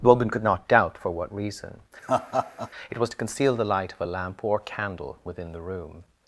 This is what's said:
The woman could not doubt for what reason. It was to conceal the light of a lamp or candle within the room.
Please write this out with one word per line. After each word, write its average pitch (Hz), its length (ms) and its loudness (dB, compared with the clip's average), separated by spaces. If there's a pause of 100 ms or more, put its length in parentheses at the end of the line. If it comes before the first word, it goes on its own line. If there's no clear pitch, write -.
The 117 60 8
woman 123 240 8
could 107 140 -2
not 107 240 0
doubt 104 300 4
for 92 140 -4
what 87 220 -6
reason. 104 480 -10 (1080)
It - 60 -8
was 117 140 0
to - 80 -10
conceal 127 400 0
the 113 80 0
light 95 280 0
of - 160 -6
a - 20 -6
lamp 92 360 -6
or 104 140 0
candle 92 640 -8
within 87 280 -10
the 82 100 -12
room. 85 420 -10 (220)